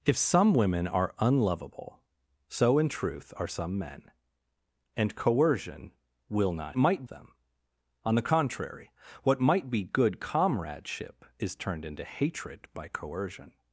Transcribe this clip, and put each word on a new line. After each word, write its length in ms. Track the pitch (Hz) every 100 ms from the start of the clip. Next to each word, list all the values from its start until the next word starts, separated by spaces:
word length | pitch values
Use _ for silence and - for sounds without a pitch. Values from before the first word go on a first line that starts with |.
If 140 | - 123
some 380 | - 175 214
women 320 | 147 98 87 87
are 260 | 92 92 -
unlovable, 800 | 117 139 104 82 - - - - _ _ _ _ _
so, 320 | - 120 143
in 100 | 156
truth, 440 | - 90 71 - -
are 100 | 87
some 300 | - 87 98
men, 320 | 78 69 _ _ _ _ _ _ _ _ _ -
and 180 | 107
coercion 760 | - 123 120 160 117 90 73 76 _ _ _ _
will 260 | 104 95
not 220 | 82 76 127
might 300 | 147 185 127
them. 280 | - - _ _ _ _ _ _ _
On 120 | 110 113
the 60 |
contrary; 720 | 113 160 139 - 76 - - _ - -
what 160 | 135 131
might 300 | 131 185 131
be 140 | 117
good 360 | 92 - 117 92
comradeship 1040 | - 156 185 113 80 73 - - - _ - _
is 160 | 98 -
turned 300 | - 82 78
into 180 | 76
hatred 640 | 85 - 151 - - - -
by 160 | - 78
coercion. 640 | - 76 85 98 - 139 _ _